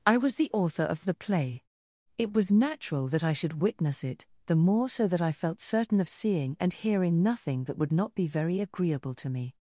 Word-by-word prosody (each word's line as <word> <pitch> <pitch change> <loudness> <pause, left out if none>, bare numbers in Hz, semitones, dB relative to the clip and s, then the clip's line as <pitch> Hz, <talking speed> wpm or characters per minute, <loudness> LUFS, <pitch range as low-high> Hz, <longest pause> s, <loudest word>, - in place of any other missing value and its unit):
I 215 +3 +6
was 270 +1 +2
the 315 -2 +1
author 170 -6 0
of 155 +2 -3
the 185 -2 0
play; 145 - -3 0.5
it 230 -2 -2
was 205 -2 +3
natural 210 - +1
that 160 +2 0
I 160 -1 +1
should 155 +1 -2
witness 165 - 0
it, 130 -2 -7 0.2
the 170 - +2
more 200 +10 +4
so 230 -4 +3
that 180 -1 0
I 165 -2 0
felt 165 +2 -4
certain 220 -2 +3
of 180 - -1
seeing 155 -10 0
and 180 0 0
hearing 185 -5 +1
nothing 155 - -1
that 140 - -7
would 155 0 -1
not 200 +7 0
be 190 -5 -1
very 165 +5 -1
agreeable 155 -9 -3
to 135 - -7
me. 125 0 -6
175 Hz, 215 wpm, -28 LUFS, 155-210 Hz, 0.5 s, I